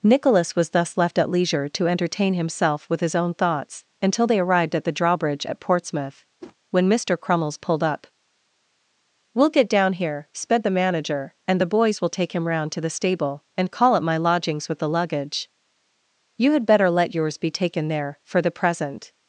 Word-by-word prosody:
Nicholas 210 Hz, -, +4 dB
was 170 Hz, -2 st, +1 dB
thus 170 Hz, -1 st, 0 dB
left 175 Hz, -1 st, +2 dB
at -, -, +2 dB
leisure 165 Hz, -5 st, 0 dB
to 175 Hz, +3 st, -1 dB
entertain 175 Hz, +3 st, 0 dB
himself 165 Hz, -3 st, -1 dB
with 165 Hz, +1 st, -1 dB
his 170 Hz, -2 st, -1 dB
own 175 Hz, 0 st, 0 dB
thoughts, 165 Hz, -6 st, -2 dB, 0.2 s
until 195 Hz, +4 st, +2 dB
they 235 Hz, -3 st, +3 dB
arrived 180 Hz, -3 st, +2 dB
at 165 Hz, -, -1 dB
the 170 Hz, -, -1 dB
drawbridge 160 Hz, -2 st, 0 dB
at -, -, -7 dB
Portsmouth, 160 Hz, -6 st, -3 dB, 0.4 s
when 185 Hz, 0 st, +3 dB
Mister 215 Hz, -5 st, +2 dB
Crummles 165 Hz, -3 st, -1 dB
pulled 165 Hz, -3 st, -2 dB
up. 155 Hz, -3 st, -2 dB, 1.3 s
'We'll 280 Hz, +6 st, +5 dB
get 270 Hz, -9 st, +3 dB
down 195 Hz, -3 st, +3 dB
here,' 155 Hz, -5 st, -5 dB
sped 235 Hz, -1 st, 0 dB
the 205 Hz, -, +1 dB
manager, 160 Hz, -7 st, -1 dB
'and 185 Hz, 0 st, +2 dB
the 185 Hz, +2 st, -1 dB
boys 215 Hz, -3 st, +3 dB
will 175 Hz, -, +1 dB
take 180 Hz, -3 st, -3 dB
him 170 Hz, -2 st, -2 dB
round 155 Hz, -2 st, -2 dB
to 170 Hz, -, -6 dB
the 165 Hz, -, -2 dB
stable, 155 Hz, -6 st, -2 dB
and 185 Hz, -1 st, -1 dB
call 245 Hz, +1 st, +5 dB
at 165 Hz, -, +1 dB
my 165 Hz, 0 st, 0 dB
lodgings 165 Hz, -2 st, 0 dB
with 160 Hz, -2 st, -5 dB
the 155 Hz, -, -2 dB
luggage. 155 Hz, -4 st, -3 dB, 0.9 s
You 265 Hz, +6 st, +4 dB
had 295 Hz, -6 st, +1 dB
better 210 Hz, -4 st, +6 dB
let 175 Hz, 0 st, +1 dB
yours 155 Hz, -2 st, -2 dB
be 165 Hz, +1 st, -3 dB
taken 170 Hz, -1 st, -2 dB
there, 145 Hz, -2 st, -4 dB
for 180 Hz, -, 0 dB
the 175 Hz, 0 st, 0 dB
present. 165 Hz, -5 st, -3 dB
170 Hz, 195 wpm, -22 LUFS, 160-185 Hz, 1.3 s, better